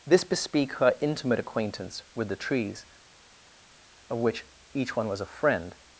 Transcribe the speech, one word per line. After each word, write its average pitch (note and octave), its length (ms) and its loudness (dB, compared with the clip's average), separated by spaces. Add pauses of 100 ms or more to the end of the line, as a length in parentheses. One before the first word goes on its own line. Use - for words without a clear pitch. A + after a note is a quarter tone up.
This F3 160 8
bespeak D3 500 0
her B2+ 260 4
intimate C#3 400 0
acquaintance G#2 640 -6 (120)
with A2+ 120 -4
the G2 80 -4
trees, G#2+ 500 -4 (1300)
of A#2+ 80 -4
which A#2 260 0 (300)
each C3 200 -4
one A2 140 -2
was G2 120 -4
a G2 40 -4
friend. F#2 500 -2 (240)